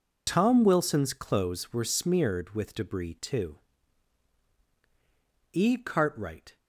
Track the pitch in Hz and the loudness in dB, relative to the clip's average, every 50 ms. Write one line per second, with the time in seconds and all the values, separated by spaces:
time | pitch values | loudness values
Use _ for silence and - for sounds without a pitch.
0 | _ _ _ _ _ - - 170 185 233 254 247 226 202 180 180 170 - - 147 | _ _ _ _ _ -2 0 2 4 6 6 6 6 6 4 4 2 2 0 0
1 | 139 131 - _ - - 131 104 92 90 90 87 - - - 117 113 - - - | 0 0 -4 _ -4 -2 0 0 0 -2 -4 -6 -8 -6 -6 -4 -2 -2 -4 -2
2 | - 175 180 180 156 110 92 90 85 - 101 107 101 - - - 101 - - 95 | 0 0 0 2 0 0 -2 -4 -6 -6 -6 -6 -6 -6 -6 -8 -8 -6 -4 -6
3 | 87 85 80 _ - - - 120 92 78 71 - _ _ _ _ _ _ _ _ | -6 -6 -10 _ -8 -6 -4 -4 -4 -6 -10 -18 _ _ _ _ _ _ _ _
4 | _ _ _ _ _ _ _ _ _ _ _ _ _ _ _ _ _ _ _ _ | _ _ _ _ _ _ _ _ _ _ _ _ _ _ _ _ _ _ _ _
5 | _ _ _ _ _ _ _ _ _ _ - 165 202 233 254 247 - - - 165 | _ _ _ _ _ _ _ _ _ _ -2 0 2 2 0 -2 -4 -4 0 0
6 | 151 147 - 117 101 82 80 80 _ - _ _ _ | 0 0 -2 -6 -10 -10 -12 -14 _ -20 _ _ _